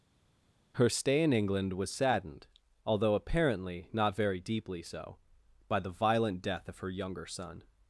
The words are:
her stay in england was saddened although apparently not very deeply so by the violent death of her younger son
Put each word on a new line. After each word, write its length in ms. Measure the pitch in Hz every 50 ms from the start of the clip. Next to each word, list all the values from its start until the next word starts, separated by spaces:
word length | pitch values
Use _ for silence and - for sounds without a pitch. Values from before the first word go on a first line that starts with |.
| _ _ _ _ _ _ _ _ _ _ _ _ _ _ -
her 140 | - 120 113
stay 320 | - - - 139 135 151
in 100 | 165 156
england 400 | 127 110 104 98 98 98 98 95
was 180 | 92 92 98 95
saddened 580 | - - 135 131 120 98 95 80 71 73 - - _ - _ _ _ _ _
although 280 | 107 110 101 113 107 104
apparently 760 | 98 - - - 165 165 143 110 90 92 92 87 85 85 - -
not 200 | 110 107 104 95
very 280 | - 107 101 95 92
deeply 400 | 87 - 113 110 - - 92 85
so 340 | 82 - - 80 - - - - _ _ - - _ - - - - _
by 100 | 110 98
the 160 | 90 98 87
violent 460 | - 107 107 117 113 113 110 95 90
death 260 | 95 104 92 82 -
of 120 | - 95 -
her 100 | - 95
younger 360 | 92 92 95 92 92 85 80
son 380 | - - - 92 85 85 104 - - _ _ _